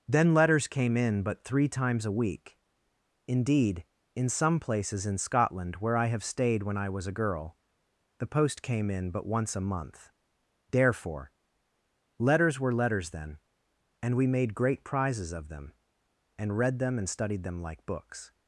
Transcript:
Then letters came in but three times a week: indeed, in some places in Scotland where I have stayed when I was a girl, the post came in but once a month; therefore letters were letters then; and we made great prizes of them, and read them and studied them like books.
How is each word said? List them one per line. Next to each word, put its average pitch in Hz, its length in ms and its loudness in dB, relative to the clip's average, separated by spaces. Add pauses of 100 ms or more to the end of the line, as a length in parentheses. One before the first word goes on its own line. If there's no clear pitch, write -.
Then 160 260 6
letters 156 340 6
came 120 300 0
in 110 260 2
but 98 200 -4
three 143 260 2
times 123 360 0
a 107 60 0
week: 101 460 -2 (720)
indeed, 123 580 2 (300)
in 127 120 0
some 160 320 2
places 104 460 -2
in 101 120 -2
Scotland 90 600 0
where 113 180 0
I 117 120 2
have 113 160 -2
stayed 117 400 0
when 101 140 -2
I 101 120 -2
was 95 180 -4
a 98 40 -4
girl, 90 480 -4 (640)
the 120 80 -4
post 151 360 0
came 107 260 -2
in 92 220 -2
but 95 160 -6
once 110 280 -2
a 98 60 -2
month; 92 500 -6 (600)
therefore 92 600 0 (840)
letters 143 420 4
were 131 140 0
letters 113 380 0
then; 76 280 -10 (640)
and 120 160 0
we 131 100 2
made 127 280 0
great 127 280 0
prizes 120 500 -2
of 78 160 -10
them, 71 240 -12 (640)
and 104 200 -4
read 123 220 0
them 127 180 0
and 95 120 -2
studied 104 340 -4
them 87 180 -6
like 80 240 -10
books. - 460 -8 (180)